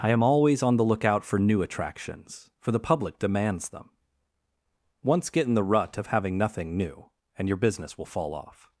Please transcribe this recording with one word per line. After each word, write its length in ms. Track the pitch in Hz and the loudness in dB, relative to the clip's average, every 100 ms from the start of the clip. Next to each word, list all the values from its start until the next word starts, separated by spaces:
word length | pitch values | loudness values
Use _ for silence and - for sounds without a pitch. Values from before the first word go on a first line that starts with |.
I 60 | 110 | 2
am 140 | 117 | 4
always 400 | 117 147 147 135 | 4 4 4 4
on 140 | 127 120 | 2 4
the 60 | |
lookout 400 | 113 110 110 104 | 2 2 2 0
for 140 | - 101 | 0 2
new 240 | 101 107 | 4 2
attractions, 880 | 85 - 78 - - 82 - - - _ | 0 -4 -8 -8 -14 -14 -16 -20 -20 _
for 120 | - | -4
the 80 | 113 | -4
public 400 | - 160 90 - | 0 0 0 -4
demands 500 | 101 101 107 90 - | -2 0 0 -2 -8
them. 220 | - - _ _ _ _ _ _ _ _ _ _ _ | -14 -20 _ _ _ _ _ _ _ _ _ _ _
Once 260 | 127 170 - | 0 0 2
get 160 | 165 | 0
in 80 | 131 | 2
the 80 | 113 | 2
rut 340 | 95 107 87 | 4 2 2
of 120 | - 101 | -6 -2
having 320 | 110 95 92 | -2 0 0
nothing 360 | 107 - 82 | -2 -2 -4
new, 360 | 87 85 - - _ _ - | -2 -4 -6 -20 _ _ -6
and 100 | 95 | -2
your 80 | |
business 440 | 95 113 95 90 - | 2 0 0 -12 -12
will 80 | 80 | -10
fall 260 | 98 78 | -6 -6
off. 340 | 76 - - - _ | -8 -14 -20 -20 _